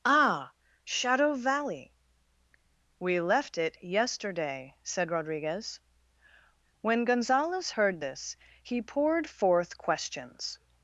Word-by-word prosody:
"Ah, 290 +1 +5 0.3
Shadow 275 +4 +3
Valley!" 265 - -2 1.1
"We 180 -1 +1
left 200 +4 +1
it 160 -1 -1
yesterday," 175 - -2
said 175 -3 -2
Rodriguez. 160 +4 -4 1.0
When 230 +2 +2
Gonzalez 260 +9 +2
heard 195 -7 +2
this 140 -3 -7 0.2
he 245 0 -4
poured 305 +6 +1
forth 175 - +2
questions. - - -4
215 Hz, 95 wpm, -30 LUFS, 170-270 Hz, 1.1 s, Ah